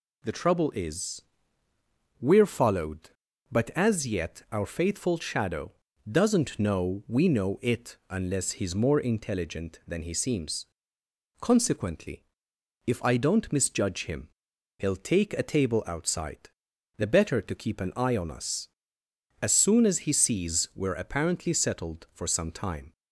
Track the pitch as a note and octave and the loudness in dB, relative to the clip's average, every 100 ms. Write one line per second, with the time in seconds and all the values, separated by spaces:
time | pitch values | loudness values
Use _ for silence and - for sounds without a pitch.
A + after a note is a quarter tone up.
0 | _ _ G#2+ - E3+ F3 D3+ G#2+ E2 D#2 | _ _ -8 -2 0 2 0 -2 -6 -6
1 | - - _ _ _ _ _ _ _ _ | -10 -12 _ _ _ _ _ _ _ _
2 | _ _ A#2+ G#3 G#3 - A#2+ F#2 D#2 D#2 | _ _ 4 6 6 4 2 2 -2 -8
3 | - _ _ _ _ A#2+ - D#3 G#3+ F#3 | -16 _ _ _ _ -2 0 0 2 2
4 | C3 G2 D#2+ - _ G#2+ G2 - F#3 G3+ | -2 -2 -4 -10 _ -6 -4 0 -2 0
5 | F#3 E3+ - C3+ G2 D#2+ C#2+ _ _ _ | -2 -2 -2 -2 -2 -4 -8 _ _ _
6 | G#2+ C3 G#3 G#3 C#3 - G#2 G2 F2+ G2 | 0 2 4 2 0 0 0 2 0 -4
7 | - A#2 F#3 B2 F#2+ F#2+ A#2+ A2+ - - | -2 2 4 4 0 -2 -2 -2 -4 -20
8 | _ F#2+ F#2 F#2+ - - F#2 F#2+ B2 D3 | _ -4 -2 -2 -4 -4 -4 0 2 2
9 | B2 A2 - F#2 D#2+ E2 E2 - - E2+ | 0 -2 -2 -4 -4 -6 -10 -12 -10 -8
10 | D#2+ E2+ C3+ G#2+ D#2 - - _ _ _ | -6 -4 -2 -2 -4 -8 -10 _ _ _
11 | _ _ _ _ - A#3+ - D3 F#2 D2+ | _ _ _ _ 4 4 4 -2 -2 -6
12 | - D2 _ _ _ _ _ _ - B2 | -10 -14 _ _ _ _ _ _ -4 0
13 | B2 B2 C#3 A3 - C#3+ - - G2+ F#2 | 2 2 4 2 2 -2 0 0 -2 -2
14 | - D2 C#2+ _ _ _ _ _ G2 F#2 | -8 -10 -12 _ _ _ _ _ -2 -2
15 | - F3 G#3 A#2+ - D3+ C3 A2+ - E2 | 2 2 2 -4 -2 0 2 0 -2 -6
16 | - - D2+ - - _ _ _ _ - | -4 -4 -6 -10 -20 _ _ _ _ -6
17 | G#2+ E3+ G#3 A#2 - F#2+ A2+ G2+ F#2 A#2+ | 4 4 4 -2 -2 -6 -4 -4 -6 -2
18 | B2+ A#2 E2+ C2 - - - _ _ _ | 0 0 -2 -8 -6 -8 -8 _ _ _
19 | _ _ _ _ G#2+ - - A#3 A3+ F3+ | _ _ _ _ 0 4 6 6 6 2
20 | - - - G#2 E2+ E2 - - F#2+ D#2+ | 0 2 2 0 -2 -2 -4 -4 -4 -4
21 | - C#3 E3 F3+ - D#3+ - G2 E2 E2 | -4 0 0 0 -2 0 0 -2 -6 -8
22 | - - E2+ - E2 - G2 D#2 C#2+ _ | -16 -8 -4 -2 -4 -6 -6 -6 -10 _
23 | _ | _